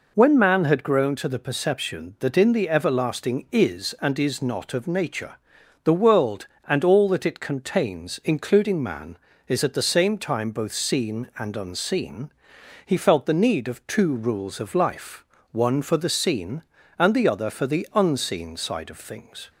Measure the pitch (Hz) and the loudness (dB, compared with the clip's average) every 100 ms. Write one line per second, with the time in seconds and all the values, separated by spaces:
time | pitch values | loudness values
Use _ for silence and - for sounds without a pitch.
0 | _ - 269 285 196 190 147 139 - 139 | _ 4 6 6 6 4 4 2 2 2
1 | 139 143 151 123 - 123 160 135 - - | 2 -2 -4 -6 -6 -4 -4 -4 -8 -10
2 | 82 - 131 175 220 233 175 156 156 127 | -14 -6 0 4 4 2 0 0 2 0
3 | 123 - 131 123 - 240 139 90 - - | -2 -4 -4 -4 -2 2 2 0 -10 -4
4 | 147 135 143 127 127 107 - 127 143 180 | -4 -2 -2 -2 -4 -6 -6 -8 -4 -4
5 | 175 - 87 - _ _ _ _ - 170 | -4 -8 -12 -16 _ _ _ _ 0 4
6 | 226 208 123 101 - _ - 147 180 196 | 6 6 4 -4 -14 _ -2 2 6 4
7 | 202 180 170 - - 139 - 196 120 87 | 4 0 -2 -6 -8 -8 -2 -2 -2 -6
8 | 85 - - 151 - 202 208 180 113 73 | -10 -6 -2 -2 4 4 4 -2 -2 -6
9 | 78 - _ _ _ 127 143 131 - 175 | -12 -18 _ _ _ -2 0 0 0 2
10 | 190 214 - 120 110 110 107 - - 147 | 2 -2 -4 -2 -2 -4 -6 -6 -2 -2
11 | 110 110 127 - 107 104 92 90 - 185 | -2 -6 -8 -8 -8 -6 -8 -8 -4 -4
12 | 113 71 147 _ _ - - - - 180 | -4 -10 -12 _ _ -20 -20 -20 -4 2
13 | - 151 - 160 240 175 117 120 - - | 4 4 4 2 2 0 -4 -10 -4 0
14 | 175 123 113 104 98 - 104 180 165 - | 2 2 -2 -2 -4 -8 -4 0 0 -2
15 | - - _ _ _ 110 120 135 139 165 | -18 -20 _ _ _ 0 2 2 0 -2
16 | 165 - 196 123 87 151 _ _ _ - | 0 -2 -2 -2 -6 -10 _ _ _ 2
17 | 180 226 202 101 107 - 135 156 - 214 | 2 4 2 0 -4 -4 -2 -2 0 2
18 | 185 131 - 90 82 82 - 82 80 80 | 2 0 -4 -6 -8 -10 -8 -8 -8 -16
19 | - 110 - - - _ | -14 -16 -16 -20 -20 _